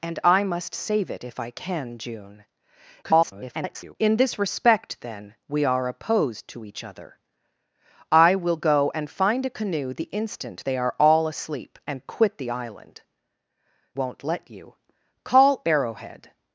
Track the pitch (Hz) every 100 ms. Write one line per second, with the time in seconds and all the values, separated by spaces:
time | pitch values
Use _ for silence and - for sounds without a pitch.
0 | 165 160 175 190 202 175 - - - 214
1 | 151 98 123 - 120 - - 170 123 117
2 | 120 113 101 104 _ _ _ _ - -
3 | - 160 165 98 123 165 143 - 80 -
4 | 214 220 254 - 202 - 233 220 - -
5 | 123 104 104 _ _ 147 139 127 127 -
6 | - 220 143 107 - 123 107 - 110 95
7 | 85 _ _ _ _ _ _ _ _ _
8 | - 160 170 190 175 165 160 147 143 156
9 | 147 - 190 247 254 - 208 160 131 131
10 | - 208 220 - - 90 - 131 123 -
11 | 151 160 160 156 - 139 - - - 135
12 | - - 214 - 120 120 120 98 - -
13 | _ _ _ _ _ _ _ _ _ 135
14 | 131 - 143 175 _ 104 - _ _ _
15 | _ _ - 262 269 277 170 151 120 110
16 | 101 - - _ _